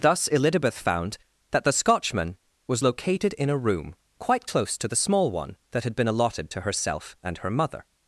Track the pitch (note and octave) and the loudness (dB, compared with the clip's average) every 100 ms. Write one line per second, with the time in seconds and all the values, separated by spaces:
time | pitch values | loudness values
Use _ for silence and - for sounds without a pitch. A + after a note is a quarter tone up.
0 | D3 F3 - D3 D3 E3 B2 - - F2 | 4 2 2 2 4 2 0 0 -2 0
1 | F2 - _ _ _ C#3 C#3+ - - A3+ | -2 -8 _ _ _ 0 2 2 2 2
2 | - G#2 E2+ F#2 _ _ - A#2+ C3 - | 2 -2 -2 -6 _ _ -4 2 2 0
3 | - F#3 G3+ - C#3+ C#3+ A#2 F2 D2+ - | -2 0 0 0 -2 0 0 0 -4 -14
4 | _ _ - B3+ - - G2+ - A2+ A#2 | _ _ -2 0 0 -2 -2 -4 -2 -2
5 | - G3 E3 F2 C#2 - _ A#2 A#2+ A2 | 2 2 2 0 -6 -12 _ -4 -2 0
6 | A2+ A2 A#2 - D#2 F#2+ G2+ F#2 F#2+ D2+ | 0 2 2 0 -8 -4 -4 -2 -2 -4
7 | - - F2+ E2+ F#2 A#2 D#3+ - - _ | -8 -10 -8 -6 -2 -2 -2 -6 -18 _